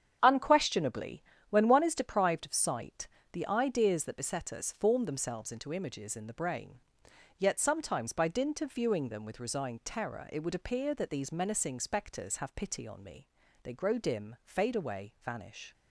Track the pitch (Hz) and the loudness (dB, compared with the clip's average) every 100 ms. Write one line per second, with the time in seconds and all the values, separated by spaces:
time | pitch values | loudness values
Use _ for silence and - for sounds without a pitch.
0 | _ _ 247 269 - 302 - 196 143 110 | _ _ 6 6 6 6 6 2 0 -2
1 | - - _ _ _ 208 220 269 330 - | -8 -10 _ _ _ 4 8 8 6 0
2 | - 214 185 165 - - - 123 - - | 0 2 2 2 -2 -2 -2 -2 -8 -14
3 | - _ _ 175 - 214 269 240 214 170 | -18 _ _ -6 0 2 2 4 4 4
4 | - - 143 175 - 90 - - 208 247 | -2 -6 -4 -4 -6 -6 -8 2 2 4
5 | 208 135 - 113 107 117 139 175 165 113 | 0 -2 -4 -6 -8 -10 -6 -6 -6 -8
6 | 104 113 107 - 170 131 98 143 _ _ | -8 -8 -8 -4 -4 -4 -8 -20 _ _
7 | - - - _ 190 - - 320 - 156 | -20 -20 -20 _ 2 4 0 0 0 -2
8 | 117 - 165 240 285 294 277 - 233 190 | -2 0 2 2 0 -2 -6 0 2 2
9 | 131 107 107 110 120 143 135 117 - 226 | 0 -6 -8 -8 -4 -4 -4 -6 -8 -6
10 | 180 110 - 156 165 175 - 247 285 294 | -6 -6 -6 -4 -2 -4 -2 -2 -2 -2
11 | 190 143 135 160 185 214 151 127 - 208 | -2 -2 -4 -2 -2 0 -2 -4 -2 -4
12 | - - 95 - 139 - 202 - 113 104 | -4 -10 -8 -6 -6 -6 -6 -6 -8 -12
13 | 98 73 _ _ _ _ - 123 196 240 | -14 -18 _ _ _ _ -12 -4 0 0
14 | 170 110 104 120 - - 220 233 139 98 | 0 -2 -6 -16 -6 0 0 0 -4 -6
15 | 104 _ - 120 92 - - _ _ | -10 _ -8 -8 -10 -16 -18 _ _